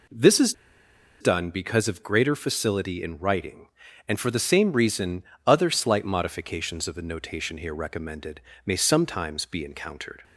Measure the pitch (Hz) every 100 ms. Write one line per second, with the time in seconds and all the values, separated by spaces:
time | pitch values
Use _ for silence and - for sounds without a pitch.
0 | _ 113 147 - 254 - _ _ _ _
1 | _ _ 123 90 87 95 90 113 110 92
2 | - 104 131 147 143 - 117 101 92 87
3 | 87 78 95 98 71 - - _ - -
4 | - 107 123 113 - 180 208 135 113 -
5 | 92 90 - - - 151 175 - 120 104
6 | 98 92 87 - - 85 - 82 90 82
7 | 82 82 - 82 - 80 82 76 78 85
8 | 80 78 78 76 - - - 92 - 156
9 | 170 95 80 76 - 85 71 71 - 73
10 | - - -